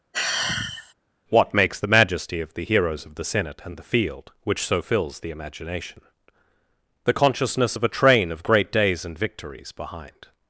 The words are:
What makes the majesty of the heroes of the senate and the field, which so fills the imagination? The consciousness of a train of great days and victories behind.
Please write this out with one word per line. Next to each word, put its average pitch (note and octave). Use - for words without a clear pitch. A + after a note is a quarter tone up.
What A2+
makes G2
the G#2
majesty F#2
of D#2+
the E2+
heroes F2
of D2+
the D#2
senate E2+
and F2
the -
field, D#2+
which G2+
so F2+
fills E2+
the E2
imagination? D#2+
The A#2+
consciousness B2+
of G#2+
a A#2
train A#2+
of E2
great G#2+
days G2
and E2+
victories D#2
behind. -